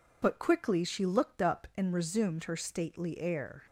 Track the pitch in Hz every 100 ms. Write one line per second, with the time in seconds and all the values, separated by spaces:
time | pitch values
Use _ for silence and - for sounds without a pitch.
0 | _ _ 214 - - 339 - 175 175 -
1 | 185 202 302 - 175 - - - 190 175
2 | 165 208 208 160 165 165 - - 165 -
3 | 170 - 175 160 120 143 -